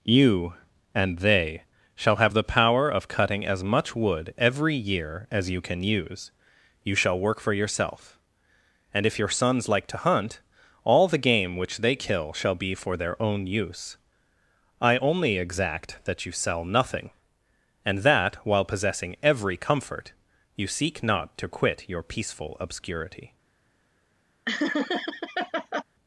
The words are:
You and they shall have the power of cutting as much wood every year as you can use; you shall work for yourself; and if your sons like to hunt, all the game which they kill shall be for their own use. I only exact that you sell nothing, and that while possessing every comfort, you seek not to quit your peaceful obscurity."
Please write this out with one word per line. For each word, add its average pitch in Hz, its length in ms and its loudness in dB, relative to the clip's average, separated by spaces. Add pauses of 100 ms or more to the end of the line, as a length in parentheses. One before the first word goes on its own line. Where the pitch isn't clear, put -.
You 107 500 6 (420)
and 95 240 0
they 87 440 2 (320)
shall 110 200 4
have 104 180 4
the 107 120 4
power 123 460 4
of - 200 -2
cutting 101 360 0
as 92 160 -2
much 107 320 0
wood 87 440 -2
every 139 360 2
year 90 560 -4
as 92 200 -2
you 90 100 -2
can 87 240 -6
use; 95 480 -2 (520)
you 98 120 -2
shall 92 240 2
work 104 180 0
for - 140 -2
yourself; - 680 -4 (760)
and 101 120 0
if 107 120 2
your 104 100 0
sons 123 400 0
like 101 200 0
to 101 100 -10
hunt, 120 420 0 (460)
all 151 220 6
the 160 100 0
game 107 400 2
which 92 220 -4
they 120 160 2
kill 82 360 -2
shall 98 220 0
be 95 200 -4
for 92 220 -4
their 87 260 -4
own 104 240 0
use. 92 520 -6 (840)
I 120 180 4
only 143 380 0
exact 87 680 -4
that - 200 -4
you 92 60 -8
sell 85 320 -4
nothing, 98 480 0 (760)
and 98 140 0
that 113 440 4
while 101 220 2
possessing 92 560 -4
every 110 340 2
comfort, - 560 -2 (440)
you 101 120 -4
seek - 340 -4
not 101 360 -2
to 92 100 -8
quit - 400 -2
your 85 140 -6
peaceful - 580 -10
obscurity." - 720 -10 (2750)